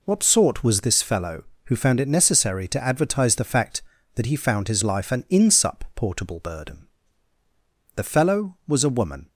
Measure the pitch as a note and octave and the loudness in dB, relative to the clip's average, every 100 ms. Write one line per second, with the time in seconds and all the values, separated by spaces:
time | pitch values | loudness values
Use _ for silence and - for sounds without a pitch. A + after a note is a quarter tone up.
0 | - G3+ - A3+ F3 - A#2+ G#2 A#2+ - | -2 0 4 4 4 4 0 2 2 0
1 | - G#2 F2 D#2+ - - - B2 C3+ B2 | 0 -2 -4 -10 -14 -20 -4 0 2 2
2 | C#3 D3+ - - - F#2 F#2 - B2+ B2+ | 0 2 4 2 0 -4 -4 -4 -2 -2
3 | D3+ - B2 - A#2 B2+ A2 - - _ | -2 2 0 0 0 -2 -2 -8 -14 _
4 | _ - A#2 D3 - G#2 G2+ G#2+ G#2+ G2 | _ -6 -4 -2 0 -2 0 -2 0 -2
5 | - B2+ - F#3 A3 - - - - - | -4 -6 0 4 6 4 2 -6 -12 -6
6 | G#2+ F2 F2+ E2 E2+ D#2+ D2+ C#2+ - _ | -6 -4 -8 -8 -10 -10 -12 -18 -20 _
7 | _ _ _ _ _ _ _ _ _ - | _ _ _ _ _ _ _ _ _ -8
8 | F#2+ D3+ E3+ G3+ G3+ - - D3 D3 A#2+ | -2 2 2 0 -4 -12 -2 0 2 0
9 | F2 C#2 C2+ | -2 -6 -16